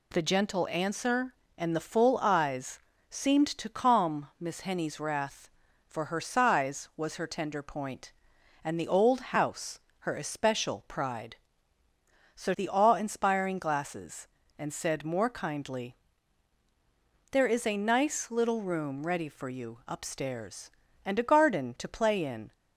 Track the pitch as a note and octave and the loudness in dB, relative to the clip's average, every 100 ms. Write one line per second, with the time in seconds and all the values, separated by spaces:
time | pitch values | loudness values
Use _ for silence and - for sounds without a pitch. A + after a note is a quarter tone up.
0 | _ F3+ D3+ F#3+ G#3 F#3+ D#3+ E3+ F#3+ G#3 | _ -2 2 0 2 0 -2 0 -2 -2
1 | B3 B3 B3+ _ _ - E3+ D#3+ - A3+ | -2 0 -2 _ _ -4 -2 -2 0 4
2 | A#3+ B3 A3 F3+ D3 C3 - - _ _ | 4 4 4 4 2 -2 -8 -16 _ _
3 | _ - C#4 C#4+ D4 - A3 - B3+ A#3 | _ -4 4 4 4 0 -10 0 4 6
4 | E3+ D3+ C#3+ _ E3+ - G3 F#3 D#3+ - | 4 -2 -8 _ -10 -8 -6 -4 -4 -4
5 | D3+ D3 C#3 - - _ _ _ _ - | -4 -2 -4 -10 -20 _ _ _ _ -8
6 | D3 E3 - B3+ B3 E3+ C3+ C#3+ - - | -4 -4 -2 2 4 4 2 -6 -14 -6
7 | D#3 - D#3+ - D3+ D3 C#3+ D3+ C#3 B2+ | -6 -4 -8 -4 -4 -6 -8 -8 -6 -8
8 | - _ _ _ _ _ D#3+ E3 E3 F#3 | -14 _ _ _ _ _ -4 -4 2 6
9 | A3+ B3+ A#3+ A3+ C#3+ - - - _ _ | 6 4 0 2 2 0 -14 -14 _ _
10 | - C#3 D3 - A3 G#3+ - G2 _ - | -6 -4 -6 0 2 2 -2 -6 _ -4
11 | C3+ A#2 A#2 - _ _ _ _ _ _ | -4 -4 -10 -18 _ _ _ _ _ _
12 | _ _ _ - - F#3 F#3 - A3 F#3 | _ _ _ -8 -4 -2 0 6 6 6
13 | G#3 - G3 F#3+ F#3+ F#3 D#3+ C#3+ C#3+ G#2 | 0 0 2 2 0 -2 -2 -2 -4 -12
14 | - - - _ _ - D3 - F3 D#3 | -14 -16 -20 _ _ -10 -8 -4 -2 -2
15 | D3+ F3 A#3+ - E3+ D3 C#3 B2+ B2 _ | -2 0 0 -2 -6 -6 -6 -8 -10 _
16 | _ _ _ _ _ _ _ _ _ _ | _ _ _ _ _ _ _ _ _ _
17 | _ _ _ C4+ B3 A#3 A#3 G3+ G#3+ A#3+ | _ _ _ 2 4 2 0 -2 2 2
18 | D4 - - A#3 A#3 A3+ F#3+ E3+ D3 C3+ | 2 -2 -4 0 2 0 -2 -4 -4 -6
19 | D#3 F3 D3+ - C3+ B2+ A#2 A#2 - E3+ | -2 -2 -4 -8 -8 -8 -10 -12 -12 -10
20 | - - C3+ A#2+ G2+ - - _ _ _ | -10 -6 -6 -6 -10 -14 -18 _ _ _
21 | F#3 G3+ A#3+ D4+ D#4 F3+ B2+ A#2+ E3 - | -4 -2 4 6 6 2 -4 -8 -12 0
22 | A3 G#3 D3 A2+ A2 _ _ | 0 2 -2 -6 -12 _ _